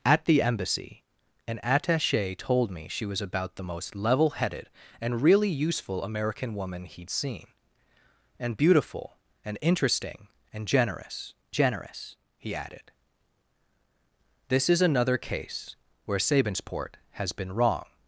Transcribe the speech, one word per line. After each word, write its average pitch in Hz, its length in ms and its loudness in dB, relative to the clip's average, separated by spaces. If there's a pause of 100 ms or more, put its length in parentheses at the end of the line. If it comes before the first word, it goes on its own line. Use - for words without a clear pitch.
At 143 220 4
the 151 160 4
Embassy 95 640 -2 (440)
an 117 160 -4
attaché 127 760 0
told 127 340 2
me 80 160 -8
she - 180 -6
was 98 160 -4
about 92 340 -4
the 95 80 -8
most 87 340 -8
level 127 360 2
headed 90 380 -4 (320)
and 120 200 -2
really 202 280 6
useful 139 540 -2
American 107 520 -4
woman 92 300 -6
he'd 87 240 -14
seen - 380 -6 (920)
'And 120 180 -4
beautiful - 600 4 (260)
and 104 180 -6
interesting 143 680 0 (240)
and 107 140 -6
generous - 680 0 (200)
generous,' - 640 -2 (220)
he 104 180 -8
added. - 360 -10 (1600)
This 131 220 2
is 175 120 6
another 127 360 4
case - 580 -8 (300)
where 98 140 0
Sabinsport 101 760 0 (160)
has 98 220 -4
been 92 180 -6
wrong." 104 380 2 (200)